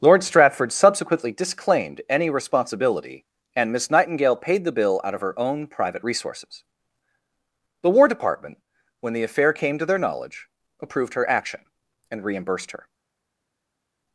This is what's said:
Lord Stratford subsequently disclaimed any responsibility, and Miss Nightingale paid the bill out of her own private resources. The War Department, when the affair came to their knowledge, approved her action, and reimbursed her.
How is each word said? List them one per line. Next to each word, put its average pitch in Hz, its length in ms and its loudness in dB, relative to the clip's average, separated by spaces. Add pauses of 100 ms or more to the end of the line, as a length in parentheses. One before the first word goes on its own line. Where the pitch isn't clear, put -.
Lord 180 200 8
Stratford 139 480 4
subsequently 170 600 2
disclaimed 120 760 -2
any 156 220 0
responsibility, 117 920 -2 (300)
and 113 160 0
Miss 120 200 -4
Nightingale 151 440 2
paid 180 300 -4
the 170 60 -2
bill 104 320 0
out 98 100 -6
of 98 80 -8
her 95 160 -6
own 143 300 -4
private 90 360 -6
resources. - 640 -10 (1200)
The 175 80 4
War 269 160 8
Department, - 520 -4 (420)
when 117 120 -6
the 113 120 -2
affair 147 280 2
came 151 240 -4
to 160 80 -4
their 185 140 0
knowledge, 73 480 -6 (340)
approved - 340 -4
her 123 140 -2
action, - 320 -2 (520)
and 107 100 -12
reimbursed 95 480 -4
her. - 180 -18 (1300)